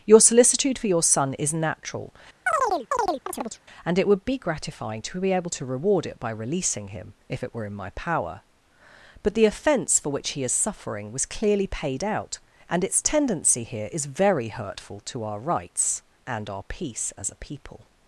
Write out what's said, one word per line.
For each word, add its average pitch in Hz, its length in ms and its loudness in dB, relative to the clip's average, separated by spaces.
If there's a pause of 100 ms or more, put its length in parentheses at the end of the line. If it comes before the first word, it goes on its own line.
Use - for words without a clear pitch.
Your 214 140 12
solicitude 240 600 6
for - 80 -4
your 170 160 4
son 135 320 4
is 147 180 -2
natural, 156 600 -6 (1700)
and 180 140 2
it 185 80 2
would 196 180 4
be 262 120 -2
gratifying 120 640 -6
to - 180 -10
be 190 120 0
able 175 200 0
to - 160 -8
reward 147 400 0
it - 120 -10
by 117 120 -6
releasing 113 580 -4
him, 98 260 -14 (140)
if 131 160 -6
it 123 120 -8
were 113 120 -8
in 101 80 -10
my 98 220 -10
power. 120 460 -4 (840)
But 208 100 0
the 220 120 6
offence - 520 2
for 147 120 -2
which - 200 -4
he 139 140 -4
is 120 80 -2
suffering 107 600 -4
was 131 140 -4
clearly 208 400 0
paid 139 380 -4
out, 190 340 -4 (320)
and 170 140 2
its - 180 0
tendency 240 640 2
here 107 280 -8
is 147 140 -4
very 143 440 2
hurtful 101 560 -10
to 117 180 -8
our 107 160 -6
rights, 123 600 -2 (240)
and 107 240 -6
our 98 180 -10
peace - 500 -8
as 101 120 -6
a - 60 -12
people. - 500 -14 (220)